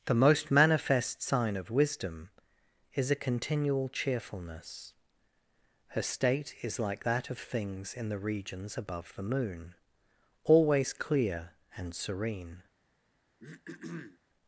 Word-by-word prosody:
The 125 - +2
most 140 +5 +6
manifest 140 -3 +5
sign 120 -6 +1
of 95 +2 -7
wisdom 115 - 0 0.6
is 135 0 0
a - - +5
continual 135 +1 -1
cheerfulness; 105 -11 -6 1.0
her - - -2
state 135 +2 0
is 120 -1 -4
like 100 -3 -3
that 120 +2 -1
of 125 - -6
things 100 -4 -6
in 120 -3 -6
the 105 -1 -4
regions 100 0 -6
above 85 -7 -8
the 95 - -7
moon, 100 -8 -4 0.7
always 150 -3 +6
clear 100 - -1 0.2
and 90 -2 -9
serene. 95 -3 -5
115 Hz, 110 wpm, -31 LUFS, 95-135 Hz, 1.0 s, most